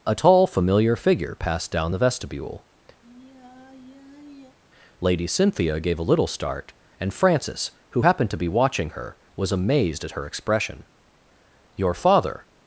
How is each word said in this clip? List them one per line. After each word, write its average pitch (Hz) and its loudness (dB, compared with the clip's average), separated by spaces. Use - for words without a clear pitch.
A 107 0
tall, 185 6
familiar 104 2
figure 104 0
passed - -4
down 82 -2
the 92 -2
vestibule. 78 -4
Lady 90 0
Cynthia 85 0
gave 85 -2
a 82 -2
little 110 2
start, 71 -8
and 98 -4
Francis, - 0
who 123 -2
happened 151 2
to - -4
be 85 -2
watching 98 0
her, 60 -12
was 95 -2
amazed 95 0
at 76 -10
her 71 -8
expression. - -4
"Your 92 0
father 175 2